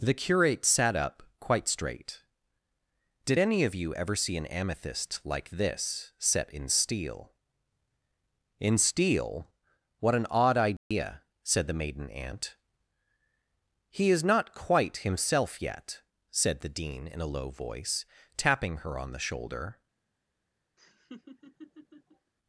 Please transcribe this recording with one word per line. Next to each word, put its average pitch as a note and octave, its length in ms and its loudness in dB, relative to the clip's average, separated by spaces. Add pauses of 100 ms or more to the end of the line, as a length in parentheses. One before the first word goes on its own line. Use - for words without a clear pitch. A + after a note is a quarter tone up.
The C3 140 2
curate E3+ 500 2
sat A#2 300 6
up C#2+ 260 -2 (180)
quite - 280 2
straight. - 560 -6 (1000)
'Did C3+ 140 4
any G3 280 4
of F#2+ 100 0
you E2+ 200 -2
ever F#2 200 -2
see F#2 220 -2
an D#2 100 -4
amethyst - 760 -4
like C#2+ 240 -4
this - 720 -4
set - 340 2
in C#2 160 -8
steel?' D2+ 640 -2 (1300)
'In A2 160 4
steel? G#2 760 0 (480)
What A#2 160 4
an A#2 160 2
odd B2 260 4
idea!' G#2 680 0 (200)
said - 240 2
the D#2+ 140 -2
maiden C#2+ 300 -6
aunt. C2 440 -10 (1400)
'He G3 180 2
is E3+ 140 6
not G3+ 320 2
quite D3+ 440 2
himself G#2+ 640 0
yet,' - 400 -8 (300)
said - 300 0
the E2 80 -6
dean D2 400 -8
in E2 120 -8
a D2+ 120 -2
low C2+ 180 -4
voice, B1 540 -6 (320)
tapping G#2 400 0
her D2+ 200 -6
on C2 140 -6
the B1+ 80 -10
shoulder. B1 600 -8 (2750)